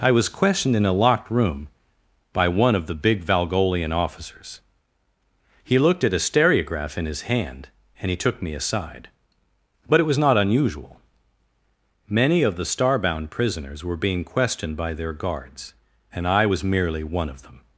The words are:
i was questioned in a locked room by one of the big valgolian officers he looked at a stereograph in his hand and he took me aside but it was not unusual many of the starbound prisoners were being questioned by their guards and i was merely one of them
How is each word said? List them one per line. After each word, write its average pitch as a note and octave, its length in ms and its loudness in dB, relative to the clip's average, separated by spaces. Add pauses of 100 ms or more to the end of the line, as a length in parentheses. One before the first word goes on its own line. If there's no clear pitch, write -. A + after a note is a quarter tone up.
i B2+ 60 4
was A#2 200 4
questioned F#3 460 2
in G#2 80 2
a F#2+ 100 2
locked A2 360 2
room F2 380 0 (680)
by F2+ 140 2
one G#2+ 260 4
of F2 140 -2
the E2+ 80 -6
big G2 280 0
valgolian F2+ 680 0
officers - 720 -6 (1000)
he B2+ 140 2
looked E3 260 4
at G#2+ 100 2
a F#2 60 0
stereograph E2+ 760 0
in E2+ 80 -2
his D#2 180 -6
hand D2 440 -4 (340)
and F#2+ 80 -2
he F2+ 80 -2
took - 240 -2
me D#2+ 140 -6
aside D2+ 540 -8 (760)
but D3+ 120 4
it D#3+ 80 2
was C#3+ 100 0
not C#3 220 4
unusual G2 600 -2 (1080)
many C3+ 320 2
of G2+ 160 0
the F2 80 -4
starbound F#2 640 0
prisoners D#2+ 540 -6
were F2 140 -4
being F2+ 260 -2
questioned E2+ 520 -4
by E2 200 -6
their D#2+ 180 -6
guards D2+ 600 -10 (360)
and F2 160 -4
i G#2 200 2
was F#2+ 180 0
merely F2+ 400 -2
one D#2+ 260 -4
of C2+ 140 -14
them - 160 -20 (180)